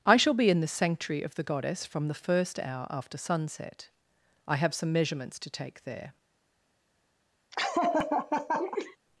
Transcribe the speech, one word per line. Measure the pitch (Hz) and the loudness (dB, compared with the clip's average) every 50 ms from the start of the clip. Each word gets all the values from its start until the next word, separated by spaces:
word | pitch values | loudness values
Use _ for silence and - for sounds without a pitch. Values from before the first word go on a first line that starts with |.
| _ | _
I | 202 220 | 8 8
shall | 247 - 302 277 | 8 8 4 4
be | 226 247 202 | 6 6 6
in | 175 170 | 6 4
the | 160 | 2
sanctuary | 156 - - 180 170 170 - - - 156 147 | 0 0 0 2 2 2 -2 -2 -4 -4 -4
of | - 147 - | -4 -6 -6
the | - 151 | -6 -4
goddess | - 151 139 131 139 185 - - | -2 -2 -2 -2 -4 -4 -6 -10
from | - - 160 147 | -6 -4 -2 -2
the | 151 147 | -2 -4
first | - - - 180 180 180 - - - | -4 0 2 2 2 2 0 -4 -8
hour | - 131 131 127 127 - | -6 -6 -6 -6 -6 -6
after | - 139 - - - 147 | -6 -6 -6 -8 -12 -10
sunset. | - - 175 160 156 151 - - - - - - - - _ _ _ _ _ _ _ _ _ _ _ | -2 -2 -2 0 0 -4 -6 -10 -12 -12 -12 -16 -20 -20 _ _ _ _ _ _ _ _ _ _ _
I | - 151 | -2 0
have | 135 170 160 - | 2 2 0 0
some | - 180 160 | 0 -2 0
measurements | 160 165 160 147 160 139 127 - - | 2 2 2 0 -2 -6 -8 -10 -12
to | - - 151 | -12 -12 -12
take | - - 139 135 _ - _ | -10 -10 -10 -10 _ -14 _
there. | 135 117 98 - 139 - _ _ _ _ _ _ _ _ _ _ _ _ _ _ _ _ _ _ _ _ _ _ _ _ _ _ _ - - - - - 339 339 - - 311 - - 294 262 - - - 294 - - - - 370 381 - 415 - - - _ _ _ _ _ | -10 -10 -10 -10 -14 -16 _ _ _ _ _ _ _ _ _ _ _ _ _ _ _ _ _ _ _ _ _ _ _ _ _ _ _ -6 -4 -4 -2 0 0 0 2 2 0 0 0 0 -2 0 -2 -4 -4 -2 -2 -2 -2 -2 -2 -4 -6 -6 -6 -14 _ _ _ _ _